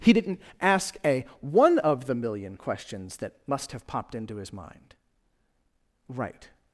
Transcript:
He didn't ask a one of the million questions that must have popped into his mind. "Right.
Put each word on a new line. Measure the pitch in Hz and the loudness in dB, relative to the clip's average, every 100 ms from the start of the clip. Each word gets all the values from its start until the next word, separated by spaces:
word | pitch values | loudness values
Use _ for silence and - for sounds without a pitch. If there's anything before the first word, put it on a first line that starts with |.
He | 226 | 6
didn't | 226 202 180 - _ | 6 2 -10 -12 _
ask | 185 190 - - | 2 2 0 -2
a | 156 131 - - | 0 0 -4 -12
one | 143 180 311 339 | 0 6 6 6
of | 156 135 127 | 4 0 0
the | 120 | -2
million | 117 107 98 98 | -2 -6 -8 -8
questions | - 98 - 104 92 - | -6 -6 -6 -12 -12 -10
that | 104 _ - | -12 _ -6
must | 135 - | -6 -6
have | 120 - | -12 -8
popped | 127 - 117 | -8 -8 -10
into | 110 104 | -10 -10
his | 95 | -12
mind. | 98 82 - _ _ _ _ _ _ _ _ _ _ _ _ - | -14 -16 -20 _ _ _ _ _ _ _ _ _ _ _ _ -14
"Right. | 127 113 - - _ _ | -8 -8 -8 -20 _ _